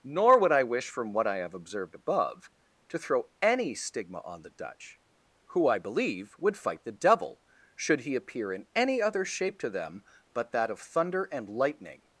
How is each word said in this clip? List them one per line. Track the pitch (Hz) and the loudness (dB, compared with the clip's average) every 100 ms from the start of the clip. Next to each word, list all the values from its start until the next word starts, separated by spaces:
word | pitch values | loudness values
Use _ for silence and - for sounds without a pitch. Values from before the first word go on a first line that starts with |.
Nor | 135 156 226 254 | -6 2 8 8
would | 185 | 8
I | 143 | 6
wish, | 123 120 - | 4 -2 -2
from | - 110 | -6 -2
what | 104 110 | 0 2
I | 98 | 0
have | 87 | -6
observed | 90 82 104 92 | -10 -10 -8 -8
above, | - - 185 80 - - _ _ _ _ | -8 -2 0 0 -4 -20 _ _ _ _
to | 165 | -10
throw | - 131 - _ | 0 -2 -2 _
any | 208 254 190 | 2 2 -2
stigma | 104 - 120 87 90 | -6 -8 -8 -8 -12
on | - 85 | -12 -16
the | 82 | -18
Dutch, | _ 69 - - - _ _ _ _ _ | _ -14 -14 -20 -20 _ _ _ _ _
who | 185 147 | 2 4
I | 104 | 2
believe | 95 139 240 92 104 - | 0 -2 -2 -4 -10 -2
would | 196 202 | -2 0
fight | - 82 | -4 -4
the | 117 | -10
devil, | 104 175 226 - - _ _ _ | 0 4 4 2 -12 _ _ _
should | - - 147 | -10 0 0
he | 135 | 0
appear | 127 - 127 101 | -4 -4 -6 -6
in | 95 - | -6 -4
any | - 254 262 | 0 0 0
other | 208 196 | 0 -2
shape | 190 - 185 - | -4 -4 -4 -4
to | 123 | -6
them | 95 80 92 _ - _ | -4 -8 -12 _ -20 _
but | 120 117 | -6 -2
that | 120 113 | -2 -2
of | 101 | -4
thunder | - 165 175 185 190 | -2 -2 0 -2 -4
and | 139 101 | -8 -8
lightning. | 110 139 147 85 - _ _ | -2 -2 -2 -16 -18 _ _